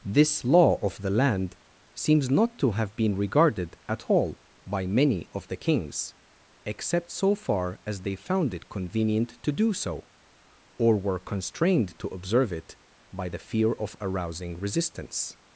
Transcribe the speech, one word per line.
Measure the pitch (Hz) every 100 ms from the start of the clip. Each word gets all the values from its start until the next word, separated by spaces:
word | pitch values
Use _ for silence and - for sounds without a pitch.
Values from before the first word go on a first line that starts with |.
This | 101 117 151 -
"law | 117 170 139 90
of | 101 -
the | 98
land" | 104 135 98 92 - _ _ _
seems | - - 156 131
not | 147 233 -
to | 131
have | 101 104
been | - 110
regarded | 95 101 143 165 101 85 - -
at | 110 -
all | 190 92 78 _ _
by | - 95 92
many | 107 143 92 -
of | 101 -
the |
kings, | - - 143 76 - - - _ _ _ _
except | - - - 170 170
so | - 190
far | 208 - 101 90 92
as | - 101
they | 95
found | 95 - 190 147
it | 87 -
convenient | 98 90 110 110 107 117 -
to | -
do | 147 226
so, | 196 - 76 - _ _ _ _ _ _ -
or | 117 107
were | 98 92
constrained | - 101 - - 175 175 95 -
to | 87
observe | 92 92 117 120
it | 82 - - _ _ _
by | 92 92
the | 87
fear | - 110 110
of | - 107 -
arousing | 98 92 87 85 87 85
resistance. | 101 90 - - 76 - - - _